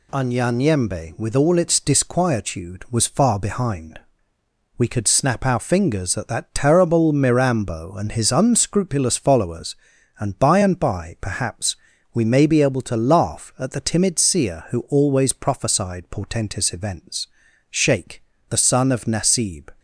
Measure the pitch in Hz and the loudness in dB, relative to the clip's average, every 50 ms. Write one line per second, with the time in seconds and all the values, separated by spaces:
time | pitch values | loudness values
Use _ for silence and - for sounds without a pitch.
0 | _ _ - 139 131 123 120 123 123 123 120 120 135 151 160 143 120 98 95 85 | _ _ -4 -4 -2 -2 0 0 0 0 0 2 2 2 2 2 0 -2 -4 -8
1 | 82 80 - - 107 113 104 135 147 170 180 170 165 - - - - - 139 - | -10 -14 -10 -8 -6 0 2 2 2 4 2 2 0 0 -2 -2 0 0 0 0
2 | - - - 170 180 180 143 104 - - - 101 87 85 92 - - - 120 117 | 0 0 0 0 0 2 0 -2 -4 -6 -10 -10 -12 -12 -14 -16 -12 -4 -2 -2
3 | - - - - 143 127 104 98 95 104 - - 127 120 101 82 80 80 78 - | -2 -2 0 2 2 2 2 0 -4 -6 -4 -2 -4 -4 -4 -6 -10 -16 -20 -20
4 | _ _ _ _ _ _ _ _ _ _ _ _ _ _ _ - 120 117 - 127 | _ _ _ _ _ _ _ _ _ _ _ _ _ _ _ -4 -4 -2 -2 -2
5 | 104 - - - - 135 117 - - 131 123 113 - - 175 190 208 156 117 95 | 0 0 0 2 0 0 -2 0 0 0 0 0 0 0 2 2 2 0 -2 -2
6 | 92 90 - 107 95 - 113 127 - _ _ - - 143 160 185 185 165 170 165 | -4 -4 -6 -6 -4 -6 -6 -6 -6 _ _ 0 2 4 6 6 6 4 4 2
7 | 165 160 151 143 135 123 120 123 131 131 117 107 104 90 85 80 80 90 98 101 | 4 2 2 2 2 2 4 2 2 2 0 0 -2 -4 -8 -10 -12 -12 -10 -8
8 | 101 104 - 117 110 - 123 139 208 240 233 - - - - 202 190 - 139 143 | -8 -4 -4 -2 -2 2 2 2 4 4 2 2 0 0 0 -2 -2 0 -2 -2
9 | 131 120 - - _ 143 139 123 101 85 82 82 - - - _ _ _ _ _ | 0 0 -2 0 _ 4 4 4 2 -2 -8 -12 -12 -14 -14 _ _ _ _ _
10 | _ _ _ - 107 101 95 _ 135 143 175 202 208 196 175 - - 135 98 90 | _ _ _ -8 -8 -8 0 _ 4 4 6 4 4 2 2 2 0 -2 -2 -4
11 | 82 82 85 _ - 95 92 - 127 110 - _ - - - _ _ _ _ _ | -8 -12 -12 _ -10 -8 -6 -6 -6 -8 -8 _ -6 -6 -6 _ _ _ _ _
12 | _ _ _ 117 113 110 123 135 151 151 160 151 143 139 131 131 - - 123 113 | _ _ _ -2 0 2 4 4 4 6 4 4 4 2 0 -4 -6 -4 -2 -2
13 | 113 127 160 175 143 - 143 - - - _ - 131 131 - 147 - - - 170 | 2 4 4 4 2 0 -4 -12 -18 -20 _ -12 -10 -8 -8 -6 -4 0 2 2
14 | 190 190 160 - - - - 180 135 95 82 80 - - - 120 - _ 147 143 | 2 2 0 0 0 0 2 0 0 -2 -4 -8 -8 -6 -6 -6 -4 _ 2 2
15 | 143 147 135 135 135 123 - _ - - 127 - - 113 - - 101 92 90 90 | 4 4 2 2 2 2 0 _ -2 -4 -4 -2 -4 -4 -2 -2 -4 -6 -8 -12
16 | 87 _ - - 101 - - 117 110 98 - 110 - - - 85 95 104 92 80 | -12 _ -10 -10 -8 -6 -4 -6 -6 -4 -4 -4 -4 -4 -4 -6 -8 -8 -8 -10
17 | _ - - - - _ _ _ _ _ _ _ _ _ - - - - 127 92 | _ -12 -10 -10 -10 _ _ _ _ _ _ _ _ _ -4 -2 2 2 0 0
18 | - - - - _ _ _ _ _ _ 127 - - - 135 123 131 135 131 113 | -2 -14 -20 -20 _ _ _ _ _ _ -2 0 2 2 2 2 2 2 0 -2
19 | - 120 110 104 - - - 127 113 98 82 73 71 - - _ | -2 -4 -4 -2 0 0 0 0 -2 -6 -8 -14 -18 -20 -20 _